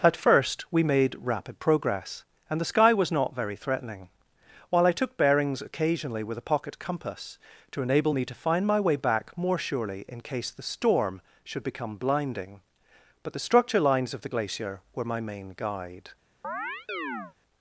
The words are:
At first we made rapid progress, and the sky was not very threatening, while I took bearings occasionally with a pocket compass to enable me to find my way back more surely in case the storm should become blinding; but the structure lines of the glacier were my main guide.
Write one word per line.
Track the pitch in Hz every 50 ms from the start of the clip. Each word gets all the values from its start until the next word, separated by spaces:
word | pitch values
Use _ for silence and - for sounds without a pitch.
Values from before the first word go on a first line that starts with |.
| -
At | 170 -
first | - - 262 202 143 127 - - - - _
we | - 165 165
made | 151 139 139 135 127 - -
rapid | - 123 117 98 - - 110 _
progress, | - 160 156 151 - 131 104 95 - - - - - _ _ _ _ _
and | 156 160
the | 165 -
sky | - 220 220 233
was | 233 196 185 -
not | 165 151 131 - 127
very | 127 113 101 101
threatening, | - - 135 131 131 131 113 107 95 92 - _ _ _ _ _ _ _ - - - - _
while | 175 175 175
I | 180
took | 170 - 262 - _
bearings | - 151 139 143 147 143 143 135 -
occasionally | - - - - 160 160 170 156 - 135 113 110 110
with | 104 113 110
a | -
pocket | - 156 143 - 139 - _
compass | - - 180 170 - - 95 - - - - _ _ - - - _ _
to | - - 127
enable | 123 135 151 143 156
me | 151 135 127
to | - 127
find | - - 160 165 180 196
my | 208 208 214
way | 202 180 147
back | 139 - 127 113 110 - - -
more | 170 175 180 185
surely | 165 - - 147 127 113 101 98 95 -
in | - 127 117
case | - - 135 123 120 -
the | - -
storm | - - - _ - 233 190 139 110 95 95 92 _ _ _ _ _
should | - - 135 107
become | 139 - - 127 110 107
blinding; | 95 127 131 139 147 147 139 117 104 92 95 101 95 _ _ _ _ _ _ _ _ _ _ _ _ _
but | 156 -
the | 143 -
structure | - - 240 240 - - 202
lines | 151 139 135 131 127 113 -
of | 113
the | -
glacier | - 127 117 107 98 - - 113 101 95 92 _ _ _
were | 135 117
my | 117 117 113
main | 113 107 104 101 95 95 90
guide. | - 117 104 104 95 90 87 90 95 92 - - _ _ _ _ _ - 906 - 719 807 932 1017 1077 - - - 1077 - 906 - - - - _ _ _ _ _ _